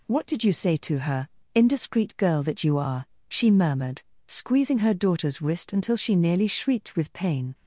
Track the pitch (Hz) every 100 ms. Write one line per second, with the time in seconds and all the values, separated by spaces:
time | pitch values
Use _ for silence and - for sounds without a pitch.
0 | - 262 - 247 220 175 185 156 - 143
1 | 147 135 139 - _ 233 233 277 - 233
2 | 208 - 185 156 147 - 156 143 139 127
3 | - - _ - 233 196 170 135 127 135
4 | _ - - - - 262 269 254 220 185
5 | 196 170 147 139 151 170 - 202 185 233
6 | - 185 170 180 208 - - 254 - -
7 | 156 - 180 139 127 -